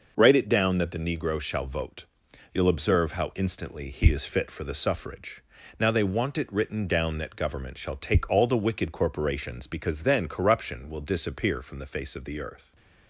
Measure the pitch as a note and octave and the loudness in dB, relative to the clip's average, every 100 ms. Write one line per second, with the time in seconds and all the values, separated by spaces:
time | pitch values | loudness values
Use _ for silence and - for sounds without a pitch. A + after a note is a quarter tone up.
0 | _ - A2+ C#3 G#2 A2 F#2+ F#2 E2 E2 | _ 6 8 8 4 2 4 2 0 -2
1 | E2 E2 E2 D#2 - C#2 C2+ C2+ C2 - | -4 -2 -2 -4 -2 -4 -4 -6 -8 -12
2 | - _ _ - - F#2 F#2 E2 - F2+ | -20 _ _ -20 -6 2 4 4 2 2
3 | D#2+ - D#2 - F#2+ - D2 D2+ C#2 - | 2 -2 -4 -2 -2 -2 -6 -10 -12 6
4 | - C2+ - - - - C#2+ C#2 G#2 E2+ | 6 6 0 -2 -2 -8 -4 0 0 -2
5 | - - - - _ - - - A2+ A2+ | -8 -12 -14 -16 _ -20 -20 0 2 4
6 | G2+ G2+ C3+ D#3 C3 G2 A2 G#2+ F#2+ E2+ | 2 2 0 -2 -2 -2 0 -2 0 0
7 | E2 D#2 D#2 - D2+ C#2 C2 C#2 - C#2 | 0 -2 -6 -4 -4 -4 -8 -8 -8 -8
8 | - A2 - F#2 A#2+ B2 G#2 A2 D#2+ - | 2 2 4 2 4 2 0 -2 -6 -2
9 | E2+ - D2+ C#2 - A#1+ - E2 F2+ D2 | -2 0 -2 -2 -8 -10 -8 -6 -4 -2
10 | E2 C3+ D#2+ - F#2 A2+ - - C#2 D#2 | 0 0 -2 0 2 2 0 -10 -10 -10
11 | D2 F#2 - C2 G#2+ C2 - C#2 C#2 D2 | -2 -2 -2 -2 -4 -4 -8 -14 -10 -8
12 | C2 C2 C2 D2 B1+ - - _ _ _ | -8 -8 -8 -8 -8 -12 -20 _ _ _